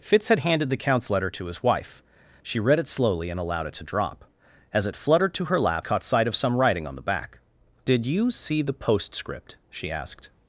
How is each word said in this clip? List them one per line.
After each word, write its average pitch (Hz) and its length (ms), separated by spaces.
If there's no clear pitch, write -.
Fitz - 260
had 220 120
handed 151 300
the 131 80
Count's 127 320
letter 95 200
to - 160
his 87 180
wife. - 400
She - 180
read 127 200
it 156 80
slowly 90 420
and 87 100
allowed 85 280
it 71 80
to - 80
drop. 90 420
As 104 140
it 98 80
fluttered 180 400
to 185 100
her 170 140
lap 82 260
caught 101 240
sight 117 240
of 110 80
some 123 200
writing 110 300
on 67 100
the 67 60
back. 80 380
"Did 123 220
you 202 240
see 156 320
the 143 100
postscript?" - 840
she - 200
asked. - 400